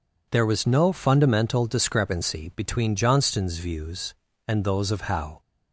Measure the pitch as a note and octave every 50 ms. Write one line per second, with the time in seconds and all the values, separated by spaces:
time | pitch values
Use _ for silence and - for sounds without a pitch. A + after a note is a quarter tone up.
0 | _ _ _ _ _ _ - A#2 A2+ A2 A2 - - B2 B2 C#3+ E3+ F#3+ - -
1 | - C3+ C3+ C#3+ D3+ C#3 A2 G#2+ A2+ A2+ - B2 A#2+ A2 - A#2 - - - -
2 | G2+ - F#2+ E2+ D#2+ - - D#2+ D#2 D#2+ - - G#2+ - - B2 A2+ G#2+ G#2+ F#2+
3 | A#2 A#2+ C3 C#3+ C3+ - - A2 F#2+ F2+ E2 E2 F2 F2 E2 D#2 D#2 D#2+ E2+ -
4 | - - - _ _ _ _ _ _ - A2 G#2+ F#2+ G2+ F#2+ G2 G2+ F#2+ G#2+ F#2
5 | - - G2 D#2+ D2+ D2 D2+ - _ _ _ _ _ _